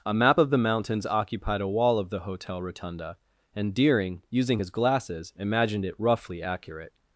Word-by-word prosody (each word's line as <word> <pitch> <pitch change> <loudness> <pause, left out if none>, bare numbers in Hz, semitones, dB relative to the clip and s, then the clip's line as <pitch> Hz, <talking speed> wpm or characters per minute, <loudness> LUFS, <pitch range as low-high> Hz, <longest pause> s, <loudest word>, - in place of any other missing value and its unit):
A 105 - -1
map 130 +8 +6
of 155 -4 +6
the 140 - +4
mountains 110 -2 0
occupied 105 0 -2
a 100 - -2
wall 115 +3 +3
of 95 -3 -3
the 100 - -5
hotel 90 -1 -8
rotunda, 85 -2 -9 0.4
and 105 -1 -3
Deering, 100 -10 +3
using 125 -2 +1
his 95 -3 -4
glasses, 110 -8 -1
imagined 105 +1 0
it 95 - -6
roughly 110 -7 0
accurate. 80 -3 -8
105 Hz, 175 wpm, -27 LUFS, 90-115 Hz, 0.4 s, map